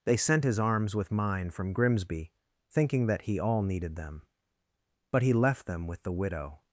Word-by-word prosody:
They 120 - +4
sent 155 +5 +4
his 120 -5 +2
arms 110 -1 +1
with 105 -1 -2
mine 100 -4 -1
from 95 +2 -5
Grimsby, 95 -9 0 0.4
thinking 140 -6 +2
that 105 - 0
he 100 -3 -2
all 110 0 +1
needed 90 -4 -4
them; 80 -2 -12 0.8
but 130 -2 +3
he 130 0 +5
left 130 +2 +3
them 85 -2 -6
with 85 +2 -10
the 90 - -5
widow. 80 -6 -5
105 Hz, 185 wpm, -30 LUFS, 90-120 Hz, 0.8 s, he